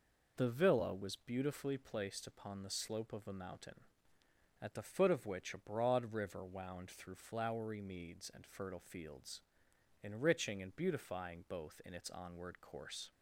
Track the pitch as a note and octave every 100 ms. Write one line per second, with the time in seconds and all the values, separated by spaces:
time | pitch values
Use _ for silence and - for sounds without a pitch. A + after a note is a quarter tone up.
0 | _ _ _ - B2+ B2 F#3 C3+ F#2+ F#2+
1 | G2 - - B2 C#3+ - C#3 C#3 - A2+
2 | G2 - - - G#2 G2 G2 - - A2
3 | A2 A2 G2+ G2 F2+ - - - - _
4 | _ _ _ _ _ _ A2 - - -
5 | F#3+ D3 G#2+ F#2 - G2 - G#2+ B2 B2+
6 | A#2+ A2 G2+ F#2 F#2 F#2+ F#2 F2+ F2+ -
7 | - F#2 - A2+ A2+ A#2 A2 G#2+ G2 F#2
8 | E2+ E2+ - - - - F#2+ F2+ - F2+
9 | D#2 C#2 - - _ _ _ _ _ -
10 | G#2+ G#2+ D3+ D#3+ - G2 F#2 - F#3 C#3+
11 | - F2+ F2+ E2+ E2 F#2 D#2 - F2+ F2
12 | - - F2 E2+ F2+ E2+ - C#2 - -
13 | - _